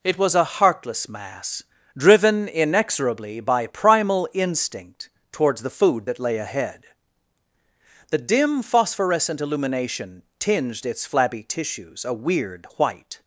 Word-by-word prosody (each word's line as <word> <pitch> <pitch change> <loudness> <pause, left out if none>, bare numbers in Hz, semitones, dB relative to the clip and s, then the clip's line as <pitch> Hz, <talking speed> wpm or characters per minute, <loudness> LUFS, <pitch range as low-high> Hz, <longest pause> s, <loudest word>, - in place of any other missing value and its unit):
It 185 -1 0
was 195 -2 +3
a 175 -1 +5
heartless - - +1
mass - - -8 0.3
driven 210 +6 +6
inexorably 140 - 0
by 120 0 0
primal 205 - +3
instinct 170 - -3 0.2
towards 140 -7 0
the 130 - -6
food 120 - +1
that 125 - -5
lay 120 -2 -2
ahead. 105 -4 -6 1.3
The 155 - 0
dim 280 +5 +1
phosphorescent 185 -9 +1
illumination 130 -10 -4 0.2
tinged 130 - -2
its 120 - -3
flabby 125 -5 0
tissues 115 - -6
a 125 - -3
weird 110 - -4
white. - - -2
150 Hz, 120 wpm, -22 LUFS, 120-195 Hz, 1.3 s, driven